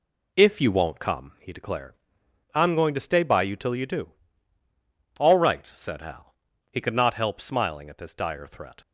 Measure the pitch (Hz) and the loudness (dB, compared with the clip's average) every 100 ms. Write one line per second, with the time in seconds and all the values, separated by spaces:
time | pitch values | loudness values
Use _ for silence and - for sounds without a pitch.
0 | _ _ _ - 202 - 131 95 85 76 | _ _ _ 4 4 6 2 4 0 -2
1 | - 71 67 _ - - - 82 67 _ | -4 -6 -8 _ -18 -16 -8 -8 -8 _
2 | _ _ _ _ _ 151 175 160 160 139 | _ _ _ _ _ 0 2 2 0 -2
3 | - 175 160 101 98 101 127 123 131 175 | 0 0 4 2 2 -2 -4 -4 -6 -6
4 | 90 _ _ _ _ _ _ _ _ _ | -8 _ _ _ _ _ _ _ _ _
5 | _ - 147 180 165 85 - - - 76 | _ 2 4 6 4 0 -8 -10 -10 -8
6 | 80 - - _ _ _ _ 127 120 113 | -12 -16 -20 _ _ _ _ -6 -2 2
7 | 120 117 110 - - 131 98 76 73 - | 0 2 -4 -4 -6 -2 -4 -6 -16 -14
8 | 87 - 85 73 73 - 67 - _ | -16 -6 -6 -6 -14 -16 -18 -18 _